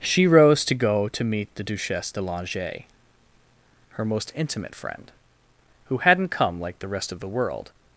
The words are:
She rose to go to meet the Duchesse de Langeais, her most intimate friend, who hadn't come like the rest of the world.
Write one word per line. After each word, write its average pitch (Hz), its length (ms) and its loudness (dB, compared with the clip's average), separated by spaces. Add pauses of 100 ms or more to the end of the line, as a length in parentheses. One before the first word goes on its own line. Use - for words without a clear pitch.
She - 240 2
rose 151 400 8
to - 80 0
go 107 360 2
to - 140 -4
meet 107 320 -2
the 107 80 -8
Duchesse 98 500 -6
de - 100 -8
Langeais, 90 680 -6 (1040)
her - 120 -6
most 110 320 -4
intimate 139 400 -6
friend, - 340 -12 (760)
who 127 100 -2
hadn't 180 320 2
come 87 300 -2
like 87 180 -8
the 95 100 -10
rest 95 240 -6
of 90 60 -8
the 98 100 -8
world. 98 440 -6 (240)